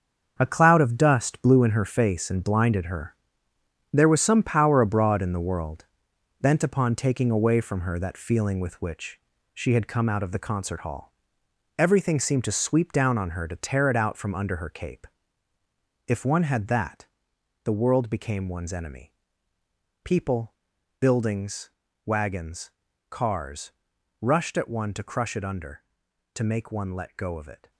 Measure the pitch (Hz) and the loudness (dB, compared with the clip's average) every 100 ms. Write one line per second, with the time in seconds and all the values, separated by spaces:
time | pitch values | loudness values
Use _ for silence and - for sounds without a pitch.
0 | _ _ _ _ 127 - 165 170 135 117 | _ _ _ _ -2 6 6 8 4 4
1 | 151 127 - - 123 131 120 110 98 - | 4 4 0 0 6 6 6 2 0 2
2 | 110 87 - 95 90 107 117 101 85 87 | 2 0 -4 -4 0 2 2 0 -2 -8
3 | 73 _ _ _ _ _ _ _ _ 139 | -10 _ _ _ _ _ _ _ _ 4
4 | 160 156 - 226 - 156 151 139 107 110 | 6 6 4 2 4 4 6 6 4 4
5 | 107 104 92 87 85 92 78 78 _ _ | 4 2 0 -2 -2 -4 -6 -10 _ _
6 | _ _ _ _ 135 151 147 - 120 117 | _ _ _ _ 0 2 0 0 0 0
7 | 135 123 123 110 113 117 - 95 90 87 | 0 0 0 2 4 2 0 -6 -4 -4
8 | 90 - - 117 104 95 87 - 87 78 | -6 -8 -2 0 0 -2 -4 -6 -8 -8
9 | - - _ _ _ - 131 117 101 120 | -14 -18 _ _ _ -6 0 0 0 -2
10 | 113 104 95 95 - 101 - 82 80 69 | 0 -2 -4 -6 -4 -6 -6 -8 -8 -12
11 | - _ _ _ _ _ _ - 170 202 | -16 _ _ _ _ _ _ -2 2 4
12 | - 151 - 139 - - - 151 175 147 | 2 -2 0 -2 -2 -4 0 0 0 0
13 | 131 117 90 87 82 - - 139 139 117 | 0 0 -4 -6 -8 -8 -4 0 2 2
14 | 107 - 104 90 101 87 82 - 76 62 | 0 -2 -6 -4 -4 -4 -8 -10 -12 -12
15 | - _ _ _ _ _ _ _ _ _ | -20 _ _ _ _ _ _ _ _ _
16 | - 120 127 160 156 127 104 120 85 - | -4 -2 0 0 2 -2 0 -2 -2 -10
17 | - _ _ _ _ _ - 104 123 127 | -20 _ _ _ _ _ -4 0 2 2
18 | 117 110 - 101 92 87 85 90 80 64 | 0 -6 -6 -6 -6 -6 -6 -8 -10 -14
19 | 64 _ _ _ _ _ _ _ _ _ | -20 _ _ _ _ _ _ _ _ _
20 | - 180 - 120 113 _ _ _ _ _ | -2 -2 0 -4 -4 _ _ _ _ _
21 | 135 123 110 101 101 - - _ _ _ | 2 2 0 -4 -6 -12 -16 _ _ _
22 | - 107 104 92 80 87 - _ _ _ | -4 -2 -2 -4 -10 -12 -16 _ _ _
23 | _ - 117 92 69 73 - _ _ _ | _ -6 -4 -4 -8 -14 -18 _ _ _
24 | _ _ 110 160 - 180 - 113 107 98 | _ _ 0 0 0 -6 -6 -6 -6 -8
25 | - - 117 107 98 95 73 - _ _ | -8 -6 -4 -6 -6 -8 -10 -16 _ _
26 | _ _ _ - 107 113 - 107 98 92 | _ _ _ -4 -2 -2 -4 -8 -6 -8
27 | 85 - 92 82 73 - _ | -10 -8 -8 -8 -12 -20 _